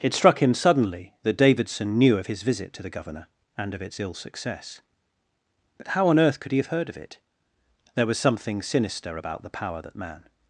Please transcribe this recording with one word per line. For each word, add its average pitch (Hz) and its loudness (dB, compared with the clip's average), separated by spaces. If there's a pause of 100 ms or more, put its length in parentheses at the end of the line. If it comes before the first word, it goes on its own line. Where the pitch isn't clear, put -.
It 135 0
struck - 6
him 123 4
suddenly 101 2
that 107 0
Davidson 113 2
knew 120 6
of 92 -6
his 98 -8
visit 101 -4
to - -16
the 92 -10
governor 80 -12 (300)
and 101 -6
of 95 -10
its - -12
ill 95 -6
success. - -12 (960)
But - -16
how 190 2
on 156 6
earth 156 4
could - -8
he 135 2
have 139 -2
heard 165 -6
of - -14
it? - -16 (760)
There 120 2
was 110 4
something 110 0
sinister 95 -2
about 80 -8
the 90 -14
power 85 -8
that - -16
man. 85 -12 (260)